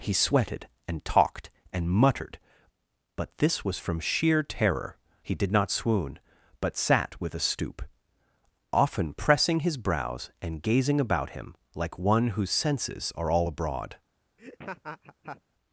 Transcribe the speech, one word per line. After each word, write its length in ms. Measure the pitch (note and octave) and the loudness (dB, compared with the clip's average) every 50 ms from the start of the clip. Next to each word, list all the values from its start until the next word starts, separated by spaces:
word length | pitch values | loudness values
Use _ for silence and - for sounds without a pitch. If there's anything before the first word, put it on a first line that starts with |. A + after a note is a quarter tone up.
He 120 | - G#2+ F#2+ | -4 -2 0
sweated 540 | - - - C#3 C3+ A2 - - - - - _ _ _ | 0 0 4 2 2 2 2 -4 -8 -8 -16 _ _ _
and 180 | - E2+ D2+ _ | -6 -6 -6 _
talked 460 | - - G2+ D#2+ - _ - - - _ _ _ - | 2 4 4 4 4 _ -12 -18 -18 _ _ _ -6
and 160 | - F#2 E2+ | -4 -2 0
muttered, 520 | E2+ F#2 G#2 B2+ C#3 - - - - - - _ _ _ _ _ _ _ _ _ _ _ _ _ _ _ | 2 4 6 6 6 4 2 -8 -12 -14 -20 _ _ _ _ _ _ _ _ _ _ _ _ _ _ _
but 220 | - E2+ - _ | -6 -6 -6 _
this 260 | - C#3+ E3+ - - - | 0 0 0 0 -2 -4
was 140 | G2 F2+ | -4 -4
from 220 | - - - E2+ E2 | -4 -4 -4 -4 -2
sheer 420 | - - - - - D#3+ D#3+ D#3 | -2 -2 -2 0 2 2 2 2
terror; 560 | D3 - - - A2+ G2 D#2 A#1+ - - - _ _ _ _ _ | 0 -4 -2 2 2 2 2 0 -4 -8 -12 _ _ _ _ _
he 140 | _ - F2+ | _ -6 0
did 160 | - G#2 F2+ | 0 0 2
not 180 | G2+ G#2 G2 - | 4 2 2 2
swoon, 480 | - - - A#2 A2 G2+ D#2+ C#2 C2+ - _ _ _ _ _ _ _ _ | -2 -2 0 0 2 2 0 -2 -6 -12 _ _ _ _ _ _ _ _
but 160 | - F#2 - | -4 -2 -2
sat 460 | - - - C#3+ A2 C#2+ - - - | -2 2 2 2 2 2 -4 -6 -6
with 140 | F2 D#2+ - | -6 -6 -4
a 40 | D#2+ | -4
stoop, 440 | - - - - E2+ B1 - - - - _ _ _ _ _ _ _ _ _ _ _ _ _ _ _ _ - | -4 -4 -2 -4 -6 -6 -6 -10 -12 -12 _ _ _ _ _ _ _ _ _ _ _ _ _ _ _ _ 2
often 400 | - C3+ C#3 - - F2 D2+ - | 2 2 2 0 -4 -4 -4 -4
pressing 460 | - - - D3 C#3+ - - E3 D#3+ | -4 2 4 4 4 4 0 0 0
his 180 | C#3+ F3 D3+ | 0 0 -2
brows 540 | C3 G#2 G2 E2 D2 A#1+ A#1+ B1 A#1+ - - _ _ | 0 0 0 0 0 -2 -4 -6 -8 -10 -14 _ _
and 220 | - E2 E2 D#2 - | -6 -6 -6 -2 0
gazing 360 | G#2+ A2+ C3 B2+ C3+ C#3+ D3 | 2 4 4 4 4 2 2
about 300 | C3 G#2 F#2+ D2+ C2+ C2+ | 2 2 2 0 0 -4
him 240 | - C2 G#1+ - - _ _ _ _ | -8 -10 -12 -12 -16 _ _ _ _
like 240 | E2+ E2 E2 - - | -4 -4 -4 -4 -2
one 300 | F2+ G2+ G#2+ A2+ A#2+ A#2+ | 2 4 4 4 4 2
whose 200 | F#2+ G2+ G2 F2+ | 0 -2 -2 0
senses 640 | - - - D#3 C#3+ C3 - - - - - - - | -2 0 0 0 0 0 -2 -6 -8 -8 -10 -8 -6
are 140 | - E2+ D#2 | -4 0 2
all 180 | E2 E2+ F2 | 2 2 2
abroad. 520 | E2+ D2 E2 E2 D2+ C2+ B1 G#1 G1+ - - _ _ _ _ _ _ _ _ A3 C4 - _ - G3+ F3+ _ _ D#3 D#3+ _ _ D3+ - _ _ - C#3 - _ _ _ _ _ _ | 0 -2 -2 -4 -2 -2 -4 -6 -10 -12 -20 _ _ _ _ _ _ _ _ -20 -20 -18 _ -12 -12 -12 _ _ -16 -16 _ _ -20 -20 _ _ -16 -16 -16 _ _ _ _ _ _